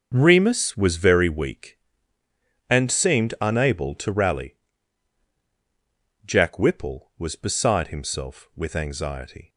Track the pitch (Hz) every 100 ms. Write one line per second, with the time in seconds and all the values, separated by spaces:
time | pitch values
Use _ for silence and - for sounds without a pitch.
0 | _ 123 156 180 202 240 - - 98 82
1 | 92 90 87 78 69 - - _ _ _
2 | _ _ _ _ _ _ _ 123 127 -
3 | 185 135 113 - 107 117 135 87 69 71
4 | - 101 95 69 67 _ _ _ _ _
5 | _ _ _ _ _ _ _ _ _ _
6 | _ _ 101 104 85 - 123 - 73 67
7 | _ _ 82 - 104 - 123 98 78 76
8 | - - 67 - _ - 82 82 73 71
9 | 73 67 64 - -